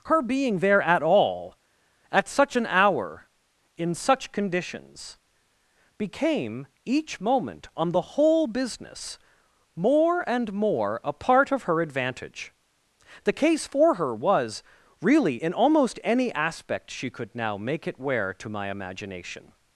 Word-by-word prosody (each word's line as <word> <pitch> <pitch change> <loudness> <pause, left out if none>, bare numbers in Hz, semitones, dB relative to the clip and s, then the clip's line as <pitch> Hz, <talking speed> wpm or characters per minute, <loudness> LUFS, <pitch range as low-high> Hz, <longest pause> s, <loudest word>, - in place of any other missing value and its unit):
Her 320 +1 +4
being 255 - -1
there 200 +2 +5
at 170 0 +3
all, 190 +6 +3 0.6
at - - +3
such 280 -2 +2
an 240 -2 +1
hour, 190 +1 +2 0.5
in 170 +1 -3
such 265 - 0
conditions, 180 - -6 0.8
became, 205 - -3 0.2
each 300 +2 -2
moment, 250 +6 -2
on 160 +3 -1
the 180 -2 -2
whole 315 +2 +4
business, 245 0 -7 0.6
more 315 - +2
and 235 -4 -2
more 195 - -1
a 145 - -3
part 255 - +3
of 275 -3 -1
her 165 -2 +1
advantage; 135 -5 -6 0.7
the 205 - +1
case 300 - +1
for 310 +4 +4
her - - -3
was - - 0 0.4
really 285 - +4
in 160 +8 -4
almost 270 - +3
any 230 +4 +1
aspect 155 +2 -4
she 130 - -6
could 120 -2 -12
now 110 -3 -4
make 135 - -6
it 180 - -7
wear 130 -9 -2
to - - -13
my 100 -2 -7
imagination. 95 -1 -11
195 Hz, 140 wpm, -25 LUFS, -, 0.8 s, there